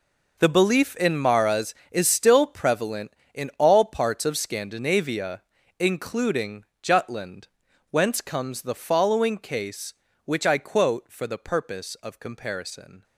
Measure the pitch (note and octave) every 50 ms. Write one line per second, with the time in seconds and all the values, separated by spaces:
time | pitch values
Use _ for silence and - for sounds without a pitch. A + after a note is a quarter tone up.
0 | _ _ _ _ _ _ _ _ E3+ D#3+ D3 F#3 F#3+ G3+ A#3+ C4 C#4 - - -
1 | F3+ F3 D#3+ D3 C3+ B2+ A#2+ A#2 A2 G#2+ G#2+ A2 A2+ - - _ _ _ - F3+
2 | F3+ - - - - A3+ A#3+ C4+ D4 D4 _ - - C3+ A#2 G#2+ A#2 G#2+ A2 G#2
3 | G#2 - _ _ _ _ _ C#3 C#3 C3+ _ - D3 D#3+ F#3+ G#3+ A3 G#3+ - -
4 | B2 A#2 A2 - - D#3 D3+ - - - A#2+ G#2+ G2+ G2+ A2 A2+ B2 D3 F3+ G3+
5 | E3 C#3 A#2 G#2 F#2+ F#2 F2+ G2 _ _ _ _ _ _ _ _ F3 F#3 F#3 E3
6 | - - - A#3 B3 A#3 E3 B2+ G#2+ G#2 G#2 G#2 _ _ _ _ - - F3 F#3
7 | - - A#2+ G#2+ F#2+ F2+ F#2+ G2 - _ _ _ _ _ _ _ _ _ - D3+
8 | F3+ A3+ A#3+ - - - - C3+ B2+ C3 B2+ - - B2+ A#2 - - - E3 E3
9 | F#3 G3+ A3 A3+ A3+ A3+ G#3+ G3 - - C#3+ A2+ G2+ G2+ G2+ - - - - _
10 | _ _ _ _ _ - D3+ D#3+ - F3 D3+ C#3 _ - - A3 F#3+ C3+ A#2 A#2+
11 | _ _ - - B2+ A#2 A2+ - _ - F3 E3 - - G2 F#2 F2+ - - _
12 | - A2+ - _ - A#2+ A#2 - - A#2 G2+ F#2 F2+ - - - - E2 F#2 F#2
13 | _ _ _